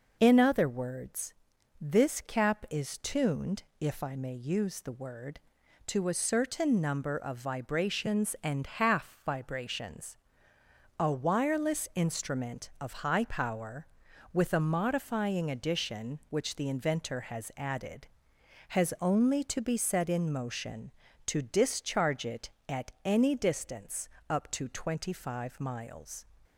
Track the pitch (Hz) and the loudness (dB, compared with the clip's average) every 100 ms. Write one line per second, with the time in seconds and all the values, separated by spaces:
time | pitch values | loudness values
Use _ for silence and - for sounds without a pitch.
0 | _ _ 233 247 262 269 151 123 123 127 | _ _ 8 10 8 6 2 0 -6 -6
1 | 127 - - _ _ _ _ _ 147 185 | -8 -10 -10 _ _ _ _ _ 4 6
2 | 285 - - - 208 214 - 151 139 - | 6 2 -2 2 2 2 -4 -4 -4 -6
3 | - 285 247 139 139 196 - _ 151 - | -4 2 2 2 -2 -4 -8 _ -4 -2
4 | 139 135 131 127 127 196 196 - - 123 | -6 -6 -6 -6 -2 0 0 -4 -10 -8
5 | 135 117 131 - _ _ _ _ - 208 | -10 -8 -12 -12 _ _ _ _ -2 0
6 | 180 170 - 226 262 - 311 220 151 143 | 2 0 2 2 0 0 4 4 4 0
7 | 143 151 139 120 135 131 120 156 196 - | -2 -4 -4 -6 -4 -4 -2 0 0 0
8 | - 208 214 - 156 139 135 - 226 202 | 0 0 0 -2 -2 -2 -4 0 2 2
9 | - - - 135 127 131 123 - 101 - | -2 -6 -4 -4 -6 -8 -6 -8 -8 -10
10 | - - _ _ _ _ _ _ - - | -16 -18 _ _ _ _ _ _ -20 -2
11 | 160 135 147 202 285 311 302 302 - - | 0 2 2 2 2 2 0 -2 -4 0
12 | 165 - - 131 123 120 - - 135 - | 0 0 -2 -2 -4 -8 -14 -10 -10 -6
13 | 147 175 226 - 123 110 110 127 - - | 0 2 0 0 -2 -2 -8 -12 -14 -20
14 | - - - 175 175 165 156 165 220 277 | -20 -20 -2 0 2 2 2 2 2 0
15 | - 226 208 190 160 127 151 170 - 107 | -2 -2 0 0 -2 -2 -2 -2 -2 -6
16 | 113 147 _ 156 - - 139 135 156 160 | -8 -8 _ -4 -4 -4 -2 0 0 -2
17 | - 127 - 117 - - 139 135 - - | -2 -6 -6 -8 -8 -8 -4 -4 -6 -14
18 | - _ _ _ _ - - 190 175 - | -20 _ _ _ _ -20 -2 0 0 0
19 | 180 202 247 277 285 - 240 240 - 185 | 2 6 6 4 0 -2 0 0 2 0
20 | 170 175 170 139 120 - 113 113 127 - | 2 2 2 -2 -4 -6 -8 -10 -12 -18
21 | - _ - 151 127 190 254 - - 214 | -20 _ -4 -4 0 2 2 2 -2 2
22 | 160 135 120 117 - _ - 131 - _ | 2 0 -6 -8 -12 _ -6 -6 -6 _
23 | 190 214 269 269 196 151 - 117 98 - | 2 4 4 4 2 0 -6 -12 -8 -10
24 | - - _ 151 - - 131 - - 160 | -10 -18 _ -4 -4 -6 -6 -4 -4 -4
25 | - 180 139 123 123 - 135 120 117 80 | -6 -6 -6 -6 -8 -6 -6 -6 -10 -14
26 | 73 - - - - | -14 -16 -16 -20 -20